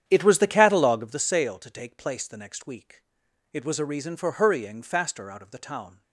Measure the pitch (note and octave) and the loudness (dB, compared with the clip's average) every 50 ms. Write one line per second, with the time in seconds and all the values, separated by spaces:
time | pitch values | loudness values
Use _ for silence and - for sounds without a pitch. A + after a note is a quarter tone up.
0 | _ _ F#3+ E3+ E3 G#3 F#3+ - G#3+ G3+ - G3+ G#3+ G#3 G3+ F3+ C#3+ B2 A#2 A2 | _ _ 2 6 6 4 6 6 2 2 6 6 6 6 8 6 4 4 4 2
1 | A#2 A2 A#2 D3 - - F#3 E3+ D3 A2+ F#2+ F#2 - B2 _ - A#2+ A#2 _ - | -4 -10 -8 -6 -4 -2 0 0 0 -2 -6 -10 -16 -18 _ -14 -16 -16 _ -10
2 | - D3+ C3 A2+ - - - G#2+ G#2 G2+ - - - C#3+ C3 G2+ _ _ - _ | -8 -8 -8 -8 -10 -12 -12 -16 -16 -14 -14 -14 -12 -12 -14 -14 _ _ -20 _
3 | _ _ _ _ _ _ _ _ _ _ - D3+ C3+ D#3 D3+ C3+ D3+ C#3+ D3 D3 | _ _ _ _ _ _ _ _ _ _ -12 -8 -6 -4 -4 -4 -4 -4 -4 -6
4 | C3 E3 E3+ E3 - E3+ - - G#3 G#3+ F#3+ C3 G#2+ G2+ G#2+ A2+ A#2 - - F3 | -6 -8 -8 -4 -4 -4 0 4 4 4 4 2 -4 -8 -12 -14 -10 -4 -4 -2
5 | F3 - - - G2 G2 G2 G2+ G2 G2 - B2 - - D3 B2 G2+ F2+ F#2+ G2 | -2 -4 -8 -10 -14 -14 -14 -16 -18 _ -18 -18 -14 -12 -12 -12 -12 -14 -20 _
6 | _ _ | _ _